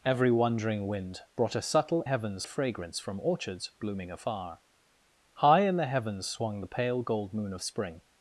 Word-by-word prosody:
Every 130 Hz, -1 st, +5 dB
wandering 110 Hz, -3 st, +2 dB
wind 95 Hz, -3 st, -5 dB
brought -, -, +1 dB
a -, -, 0 dB
subtle, 165 Hz, +2 st, +3 dB
heavens 110 Hz, -8 st, -2 dB
fragrance 105 Hz, -, -3 dB
from 100 Hz, -1 st, -7 dB
orchards 170 Hz, -, -2 dB
blooming 95 Hz, -5 st, -6 dB
afar. 85 Hz, -, -6 dB, 0.8 s
High 150 Hz, +5 st, +9 dB
in 195 Hz, -3 st, +4 dB
the 160 Hz, -3 st, +2 dB
heavens 110 Hz, -8 st, -2 dB
swung 105 Hz, -3 st, -3 dB
the 90 Hz, -, -8 dB
pale 125 Hz, +4 st, -1 dB
gold 105 Hz, -3 st, -2 dB
moon 105 Hz, -2 st, -3 dB
of 90 Hz, -, -9 dB
Spring. -, -, -4 dB
110 Hz, 170 wpm, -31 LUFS, 100-130 Hz, 0.8 s, High